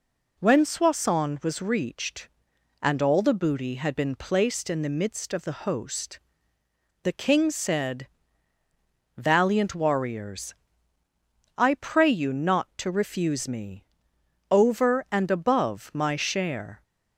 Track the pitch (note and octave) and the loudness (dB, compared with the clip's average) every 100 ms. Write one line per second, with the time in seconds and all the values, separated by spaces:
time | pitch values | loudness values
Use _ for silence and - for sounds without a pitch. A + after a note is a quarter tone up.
0 | _ _ _ _ F#3+ C#4+ D4+ - E4+ D4 | _ _ _ _ 6 6 4 2 2 2
1 | - E3+ D3 C#3+ E3 - F#3 A#3 B2 - | 0 0 0 -2 -4 -4 -2 -2 -2 -6
2 | - - - _ _ _ _ _ C#3 C#3+ | -10 -10 -20 _ _ _ _ _ -2 2
3 | C#3 D#3+ A3 G#3+ D#3+ C#3 B2+ B2+ D3+ C3+ | 4 4 4 2 0 -2 -4 -4 -4 -2
4 | C#3 C3 - F#3 A3+ - - D#3+ D3+ C#3+ | -4 -4 -2 0 0 -2 -6 -4 -2 -2
5 | G#3+ - - F#3 F3 - - C3+ B2 - | -4 -4 -8 -6 -6 -6 -4 -4 -6 -10
6 | - - _ _ _ _ _ _ _ _ | -10 -16 _ _ _ _ _ _ _ _
7 | F3+ - - D4 D#4 - - D#3 C3 B2+ | -6 -4 2 2 2 -2 -2 -2 -2 -6
8 | C3 _ _ _ _ _ _ _ _ _ | -12 _ _ _ _ _ _ _ _ _
9 | _ - C#3 D#3+ F#3+ G#3 G3+ F3 D#3 C#3 | _ -6 2 4 4 2 0 0 0 0
10 | B2+ A2+ G#2 F#2+ - - _ _ _ _ | -2 -6 -10 -12 -14 -18 _ _ _ _
11 | _ _ _ _ _ - B3+ C#4+ - D#4+ | _ _ _ _ _ 0 0 0 0 4
12 | D#4+ G3+ C#3 C3+ E3 F#3 - - F#3 F#3 | 4 4 0 0 2 0 -2 -8 -4 -2
13 | G#3 - E3 C#3 - A#2 G2+ F#2+ _ _ | -4 -2 -2 -2 -4 -8 -10 -14 _ _
14 | _ _ _ _ _ G3+ A#3 A3+ B3 B3+ | _ _ _ _ _ 4 4 4 0 0
15 | - G3+ F#3 F#3 E3 B3+ B2+ G#2 - D3 | -2 -2 0 0 2 2 0 -4 -10 -2
16 | D3+ C#3+ - G3 F3+ B2 G#2 - _ _ | -2 0 -2 -2 -4 -6 -10 -16 _ _
17 | _ | _